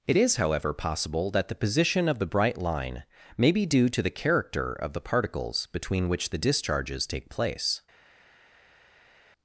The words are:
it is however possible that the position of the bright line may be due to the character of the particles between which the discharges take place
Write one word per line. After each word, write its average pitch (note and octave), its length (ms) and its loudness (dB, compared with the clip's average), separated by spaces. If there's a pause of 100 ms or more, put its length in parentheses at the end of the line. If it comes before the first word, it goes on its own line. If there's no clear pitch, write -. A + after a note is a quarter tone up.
it B2+ 100 4
is A#3+ 200 4
however D#2 360 2
possible D#2+ 580 -2
that G2 160 0
the - 80 -6
position E3 540 0
of C#3 80 0
the G#2 80 0
bright G2+ 320 2
line C#2 460 -4 (340)
may B2+ 140 6
be G3+ 160 0
due C3 220 6
to - 120 -2
the F#2 80 0
character F#2 640 -2
of D2 200 -6
the - 80 -6
particles C#2+ 720 -2
between F#2 380 0
which F2 220 0
the F2 80 -4
discharges C#2 680 -2
take - 240 -8
place - 520 -4 (1600)